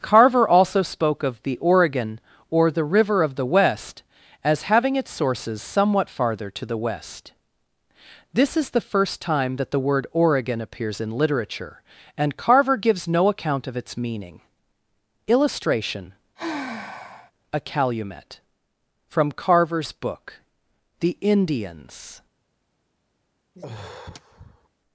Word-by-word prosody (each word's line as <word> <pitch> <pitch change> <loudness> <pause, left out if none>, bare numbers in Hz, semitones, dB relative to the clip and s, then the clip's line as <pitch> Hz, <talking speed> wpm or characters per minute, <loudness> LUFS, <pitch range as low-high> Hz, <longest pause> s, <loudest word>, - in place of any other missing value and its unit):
Carver 235 +2 +7
also 185 +2 +5
spoke 155 -4 -2
of 130 -6 -4
"the 130 -3 -4
Oregon, 140 -11 +2 0.3
or 165 0 +4
the 160 0 -2
River 205 +3 +3
of 145 -4 -2
the 135 -2 -2
West," 190 +8 +1 0.4
as 150 0 +1
having 240 +6 +3
its 265 - -3
sources 115 -4 -4
somewhat 200 -1 +1
farther 110 -5 -3
to 105 - -9
the 115 -2 -5
west. 110 -6 -8 1.0
This 270 +6 +2
is 310 -4 -1
the 240 - +1
first 195 -3 -1
time 135 -6 -1
that 135 -1 -5
the 140 - +1
word 135 -1 0
Oregon 135 -8 +1
appears 110 -2 -7
in 110 -1 -5
literature, 135 -3 -3 0.3
and 145 -1 -2
Carver 270 +2 +5
gives 205 -4 0
no 170 +3 +3
account 150 -10 -2
of 130 -2 -9
its 125 - -8
meaning. 110 -7 -8 0.9
Illustration: 110 - 0 1.4
A 150 - -3
Calumet. 115 -10 -5 0.7
(From 155 -3 +1
Carver's 170 -4 +1
Book.) - - -10 0.6
The 170 +1 -1
Indians 135 - -2
150 Hz, 120 wpm, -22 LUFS, 120-195 Hz, 1.4 s, Carver